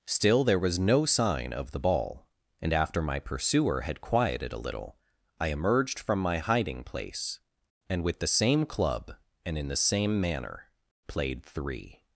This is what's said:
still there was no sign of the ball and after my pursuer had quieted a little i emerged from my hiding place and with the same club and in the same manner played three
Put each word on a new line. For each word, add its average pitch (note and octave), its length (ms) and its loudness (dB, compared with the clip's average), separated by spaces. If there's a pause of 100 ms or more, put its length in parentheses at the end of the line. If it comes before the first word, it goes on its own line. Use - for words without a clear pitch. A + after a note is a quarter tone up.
still A2+ 380 4
there G#2 160 4
was F2 200 2
no A#2+ 260 4
sign D2+ 480 0
of C2+ 180 -6
the C#2 80 -4
ball C2+ 480 0 (340)
and E2 120 2
after D#2 280 2
my C#2+ 180 -2
pursuer C#2+ 640 0
had D2 200 -6
quieted C#2 520 0
a A1+ 60 -8
little A1+ 380 -8 (420)
i E2 80 0
emerged G2 520 0
from G2+ 200 0
my F2 180 0
hiding E2 460 -2
place - 560 -10 (500)
and F2+ 140 -2
with E2 160 0
the E2 80 -2
same D3 400 2
club D2 460 -2 (300)
and E2 140 -4
in C#2+ 120 -4
the C#2 60 -2
same G#2 460 0
manner C2 480 -4 (380)
played C2+ 360 -4
three B1+ 600 -8 (120)